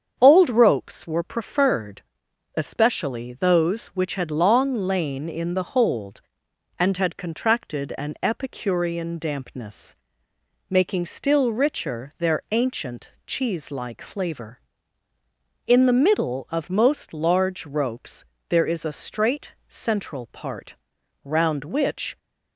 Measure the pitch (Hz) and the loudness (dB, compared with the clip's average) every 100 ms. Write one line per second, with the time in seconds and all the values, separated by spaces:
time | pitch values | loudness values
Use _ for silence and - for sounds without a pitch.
0 | _ _ 262 339 294 226 226 139 - - | _ _ 8 10 6 6 6 4 -2 -12
1 | - 160 170 240 - - 277 135 104 98 | -4 -4 -2 -8 -4 0 2 0 -4 -16
2 | _ _ _ _ _ - - - 226 - | _ _ _ _ _ -6 -6 2 2 2
3 | 147 120 120 123 180 175 160 220 - 185 | -6 -6 -8 -2 4 4 4 -2 -6 -4
4 | 185 - 160 151 180 240 277 247 185 190 | -4 -4 -4 2 4 4 2 -2 -2 -2
5 | 151 135 160 165 170 180 175 254 214 120 | -2 -4 -6 -4 -2 -4 -2 2 2 0
6 | 101 - _ _ _ _ _ _ 185 185 | -6 -14 _ _ _ _ _ _ 0 0
7 | 185 - 175 160 226 233 - 147 147 - | -2 -4 -10 -2 0 0 -2 -6 -6 -6
8 | 147 - 196 233 262 - 208 180 175 170 | -6 -4 -4 -4 -8 -6 -2 0 -2 -4
9 | 170 170 156 143 131 131 107 - - _ | -6 -4 -4 -6 -8 -10 -10 -12 -16 _
10 | _ _ _ _ _ _ _ 185 180 185 | _ _ _ _ _ _ _ 0 2 -2
11 | 175 - 277 294 254 220 294 - - 117 | -4 -4 0 2 2 0 -2 -2 -6 -8
12 | 139 _ 170 160 _ 226 254 - 131 120 | -10 _ -2 -2 _ -2 0 -4 -8 -10
13 | - _ - - 247 175 - 139 123 113 | -14 _ -10 -6 -4 -4 -6 -6 -6 -10
14 | - 202 180 147 110 120 _ _ _ _ | -10 -4 -4 -4 -10 -16 _ _ _ _
15 | _ _ _ _ _ _ - 247 254 247 | _ _ _ _ _ _ 2 4 6 4
16 | 320 427 143 131 - 165 156 190 240 294 | 4 2 0 -4 -4 -6 -2 2 4 2
17 | - 151 160 185 190 180 147 147 135 117 | -8 -2 2 2 0 -4 -6 -2 -2 -4
18 | - - - _ _ 170 151 165 156 - | -12 -14 -16 _ _ 0 2 -2 -4 -6
19 | - - 220 294 - _ _ - - 214 | -8 -2 -2 -2 -10 _ _ -6 -2 -2
20 | - 135 120 - 147 110 - - _ _ | -4 -10 -10 -10 -8 -8 -12 -20 _ _
21 | _ _ 139 156 165 147 143 262 226 - | _ _ -2 2 2 0 -4 -2 -2 -2
22 | - - _ _ _ | -10 -10 _ _ _